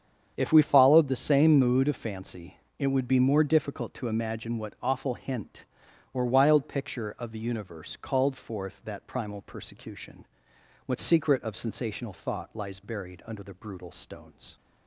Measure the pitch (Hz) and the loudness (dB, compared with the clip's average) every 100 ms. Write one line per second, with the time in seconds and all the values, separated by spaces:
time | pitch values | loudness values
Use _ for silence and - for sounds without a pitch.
0 | _ _ _ - 131 156 - 143 131 160 | _ _ _ -6 4 4 6 6 8 6
1 | 143 131 - 139 160 147 123 127 135 139 | 4 -2 2 4 6 6 4 2 0 -2
2 | 113 95 92 92 85 _ _ _ 135 135 | -8 -8 -10 -12 -14 _ _ _ -2 -2
3 | 123 131 131 147 151 156 - - 117 - | 2 2 4 4 4 2 2 -8 -10 -6
4 | 120 110 113 113 117 117 107 _ 123 135 | -4 -2 -2 -6 -4 -6 -6 _ -4 -2
5 | 139 113 - 127 95 - - _ _ _ | -2 -4 -4 -6 -6 -16 -20 _ _ _
6 | _ 127 123 131 143 151 - 139 - - | _ -4 2 4 6 4 2 -6 -6 -8
7 | 107 - 117 110 117 113 98 82 - - | -8 -6 -8 -6 -4 -4 -6 -14 -14 -14
8 | - 131 139 135 - 107 95 - 113 104 | -2 0 0 -4 -8 -6 -6 -8 -10 -10
9 | - 127 107 104 - 110 - 104 110 104 | -6 -6 -6 -8 -10 -12 -12 -12 -14 -14
10 | - - - _ _ _ _ _ - 127 | -16 -18 -20 _ _ _ _ _ -6 -4
11 | - 165 - 135 113 104 117 - 117 - | 4 4 4 2 0 -4 -6 -4 -6 -6
12 | 113 - - 101 85 110 101 98 107 110 | -10 -8 -6 -6 -8 -8 -8 -10 -10 -10
13 | 90 90 - 107 98 92 107 92 87 - | -10 -14 -12 -10 -10 -12 -12 -10 -12 -12
14 | - 85 80 _ - - _ _ | -14 -14 -16 _ -18 -18 _ _